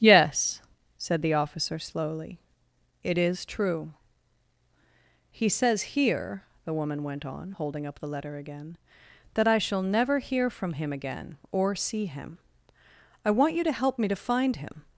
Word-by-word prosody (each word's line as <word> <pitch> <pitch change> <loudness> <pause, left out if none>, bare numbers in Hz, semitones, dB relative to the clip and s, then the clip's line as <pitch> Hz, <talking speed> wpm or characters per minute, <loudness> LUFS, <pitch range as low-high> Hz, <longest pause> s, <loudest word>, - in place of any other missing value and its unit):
"Yes," 180 -10 +9 0.4
said 155 - -1
the 160 -1 +2
officer 150 +2 0
slowly. 160 +1 -6 0.6
"It 175 0 +1
is 175 +1 +1
true." 170 -7 -2 1.4
"He 225 - -1
says 225 -1 +2
here," 235 -8 0 0.2
the 160 - -4
woman 150 -1 -3
went 145 0 -6
on, 150 +7 -9
holding 150 -6 -5
up 145 0 -10
the 150 - -8
letter 145 0 -7
again, 145 +3 -12 0.6
"that 220 - +3
I 225 0 +6
shall 195 -2 0
never 240 +9 +3
hear 255 -1 0
from 185 -7 -5
him 150 -1 -4
again, 140 +3 -8
or 195 +1 +1
see 215 +2 -1
him. 160 0 -10 0.9
I 210 - +5
want 280 +9 +4
you 340 0 +1
to 315 - +3
help 265 +1 0
me 220 - +2
to 200 - 0
find 250 +5 +1
him." 150 -1 -12
175 Hz, 160 wpm, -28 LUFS, 150-220 Hz, 1.4 s, Yes